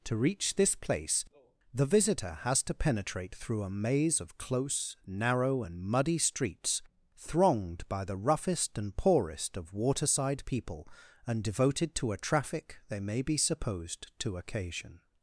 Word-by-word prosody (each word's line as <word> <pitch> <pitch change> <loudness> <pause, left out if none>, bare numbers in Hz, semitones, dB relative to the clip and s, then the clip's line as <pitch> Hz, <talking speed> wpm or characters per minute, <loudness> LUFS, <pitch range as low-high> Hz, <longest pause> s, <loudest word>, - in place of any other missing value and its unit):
To 115 - -3
reach 150 - +1
this 195 -1 +5
place, - - 0 0.5
the 140 - +3
visitor 195 - +3
has 125 +11 +2
to 170 - -4
penetrate 100 - -2
through 110 -3 -5
a 95 - -6
maze 135 - +2
of - - -14
close, 130 +2 -2
narrow, 125 +6 +1
and 85 -2 -11
muddy 130 - +1
streets, 155 - +1 0.3
thronged 130 - +1
by 95 0 -4
the 100 -1 -6
roughest 155 - +1
and 100 -3 -6
poorest 145 - +2
of 90 -1 -10
waterside 135 +4 +2
people, 120 -5 -6 0.4
and 115 -2 -2
devoted 135 - +1
to 125 -6 -1
a 100 - -3
traffic 155 - -2
they 105 - -6
may 105 +5 -3
be 155 +3 -1
supposed 115 - -1
to 90 - -4
occasion. 90 -2 -8
125 Hz, 150 wpm, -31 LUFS, 100-150 Hz, 0.5 s, this